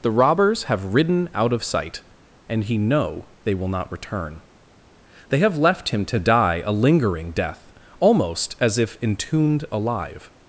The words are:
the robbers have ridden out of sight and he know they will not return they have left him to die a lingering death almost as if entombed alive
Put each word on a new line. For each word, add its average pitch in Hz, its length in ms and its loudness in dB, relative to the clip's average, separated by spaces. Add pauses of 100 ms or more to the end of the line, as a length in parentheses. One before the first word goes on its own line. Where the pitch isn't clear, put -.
the 120 100 0
robbers 165 520 4
have 98 300 -2
ridden 170 400 2
out 113 200 2
of 117 100 -4
sight - 380 -6 (480)
and 110 140 -2
he 110 140 -2
know 104 500 0 (160)
they 107 100 0
will 92 140 -2
not 92 240 -4
return 85 500 -8 (880)
they 135 120 0
have 190 180 2
left 165 320 2
him 104 160 0
to 117 140 -2
die 95 460 2
a 107 60 -2
lingering 104 600 2
death 82 420 -6 (260)
almost 160 600 2
as 113 180 0
if 113 260 -2
entombed 151 680 0
alive 107 600 -6 (160)